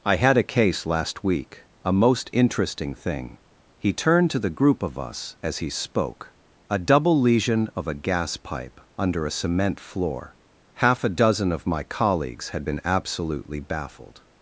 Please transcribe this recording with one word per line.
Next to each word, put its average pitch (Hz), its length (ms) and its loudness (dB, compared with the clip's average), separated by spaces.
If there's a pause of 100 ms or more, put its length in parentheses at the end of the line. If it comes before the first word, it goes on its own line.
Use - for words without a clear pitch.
I 101 120 4
had 127 200 4
a 120 80 4
case 104 440 0
last 82 360 -4
week, 90 420 -2 (200)
a 92 80 2
most 117 400 4
interesting 92 640 0
thing" 64 440 -8 (380)
he 101 160 0
turned 170 380 4
to 131 80 -2
the 101 100 -2
group 135 320 2
of 71 160 -4
us 62 460 -10
as 80 160 -4
he 80 100 -6
spoke - 640 -6 (360)
"a 101 100 -2
double 147 420 4
lesion 117 540 2
of 80 120 -4
a 78 60 -4
gas 85 440 -4
pipe 64 440 -12 (160)
under 87 280 -2
a 76 60 -4
cement 90 500 -2
floor 80 580 -6 (420)
half 123 240 2
a 117 60 0
dozen 101 420 2
of 78 140 -4
my 80 180 0
colleagues 80 640 -2
had 73 160 -6
been 73 200 -4
absolutely 82 760 -4
baffled. 71 640 -10 (200)